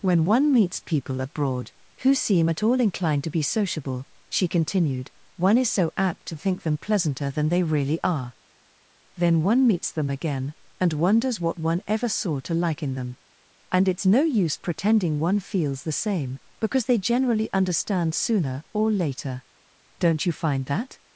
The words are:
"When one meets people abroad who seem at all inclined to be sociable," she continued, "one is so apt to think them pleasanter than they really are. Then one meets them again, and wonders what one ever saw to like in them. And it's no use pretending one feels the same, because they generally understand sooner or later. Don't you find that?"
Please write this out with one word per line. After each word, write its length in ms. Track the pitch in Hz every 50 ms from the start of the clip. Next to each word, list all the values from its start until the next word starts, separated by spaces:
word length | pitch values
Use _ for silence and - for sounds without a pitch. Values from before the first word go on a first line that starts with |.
"When 240 | - 185 180 165 160
one 260 | 175 214 254 294 302
meets 280 | 277 240 202 170 - -
people 420 | _ - 165 143 - - 131 131
abroad 500 | 131 135 _ 151 147 135 127 127 120 - _ - - - _
who 180 | - - 262 277
seem 340 | 262 - - 202 170 160 165
at 140 | 165 - 208
all 160 | 226 254 254
inclined 440 | 247 202 - - 185 160 147 143 -
to 40 | 156
be 140 | - 165 147
sociable," 640 | - - 220 208 185 - 151 135 139 131 123 135 - - - - _
she 180 | - - 185
continued, 640 | 165 - 170 156 - - 190 170 147 131 127 127 - _ - - - _
"one 240 | - 170 190 214 247
is 100 | 254 -
so 220 | - - 175 - _
apt 300 | - 196 185 - _ _
to 80 | - 160
think 280 | 147 - 190 185 - -
them 140 | 160 151
pleasanter 520 | - - - 214 196 - 156 135 - 147 139
than 200 | 135 156 147 156
they 120 | 175 180
really 380 | 180 156 156 147 139 135 156 - -
are. 300 | - 170 139 127 123 - _ _ _ _ _ _ _ _ _ _ _ _ _ _ _ _
Then 280 | 175 175 170 165 160 156
one 240 | 190 233 262 269
meets 240 | 240 190 165 - -
them 180 | - 160 147 139
again, 460 | 139 139 - 156 139 135 131 143 - _ - - - _
and 140 | 185 175 156
wonders 460 | 147 160 185 214 226 240 262 226 185
what 200 | 170 165 - -
one 240 | 156 160 165 180 -
ever 240 | - 214 214 240 226
saw 300 | - - - 180 151 135
to 160 | - - 170
like 260 | 170 175 170 151 -
in 140 | 151 135 131
them. 220 | 127 123 123 120 _ _ _ _ _ _ _ _ _ _ _
And 160 | - 185 190
it's 180 | 185 180 - -
no 180 | 185 202 254 320
use 340 | 320 262 214 180 156 -
pretending 600 | - - - 165 - - 202 226 214 190 160 151 147
one 200 | 156 175 202 208
feels 440 | - - - 185 156 143 139 131 -
the 80 | 160
same, 480 | 147 - - 208 202 170 139 123 131 - - - _ _
because 260 | 226 208 - 269 226
they 120 | - 247
generally 520 | 208 180 - 233 254 269 247 233 214 220 - -
understand 600 | 196 190 180 170 - - - 202 180 170 160 160
sooner 480 | - - - 226 202 151 135 127 131 - _ -
or 180 | 208 214 220
later. 520 | 214 196 175 143 135 - - 135 127 127 _ _ _ _ _ _ _ _ _ _ _ -
Don't 260 | 175 170 160 156 -
you 60 | 180
find 340 | 160 - - 151 139 135 131
that?" 320 | - 139 175 262 - - _ _ _ _